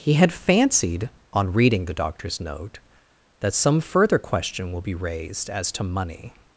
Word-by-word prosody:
He 150 - +3
had 170 +3 +6
fancied, 185 - +3 0.2
on 100 -2 0
reading 110 -4 +4
the 90 - -7
Doctor's - - -5
note, - - -11 0.6
that 100 - -1
some 145 +9 +3
further 190 +6 +3
question 90 -1 -4
will 90 - -7
be 95 +1 -6
raised 85 +2 -7
as 95 -3 -3
to 110 - -6
money. 90 -3 -7
100 Hz, 165 wpm, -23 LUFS, 90-150 Hz, 0.6 s, had